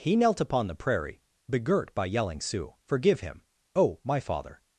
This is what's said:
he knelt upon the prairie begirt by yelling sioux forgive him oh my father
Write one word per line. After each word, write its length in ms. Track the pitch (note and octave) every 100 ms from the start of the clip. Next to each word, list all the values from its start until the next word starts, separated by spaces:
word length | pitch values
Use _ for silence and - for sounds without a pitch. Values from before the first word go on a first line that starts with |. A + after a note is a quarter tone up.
he 120 | D3
knelt 260 | A3+ A#3 G3
upon 240 | D3+ B2+
the 80 | G2+
prairie 480 | E2+ - G#2 D2 - _ _ -
begirt 460 | B2 A#2 F#3+ -
by 140 | - F#2
yelling 340 | A2+ G2+ D#2
sioux 320 | - G2+ D2+ _ _
forgive 320 | C#3 E3 E3+
him 240 | D#2+ - _ _ _
oh 240 | F3+ D3+ D#2+
my 160 | A#2+ C#3+
father 440 | - D#2 D2 - _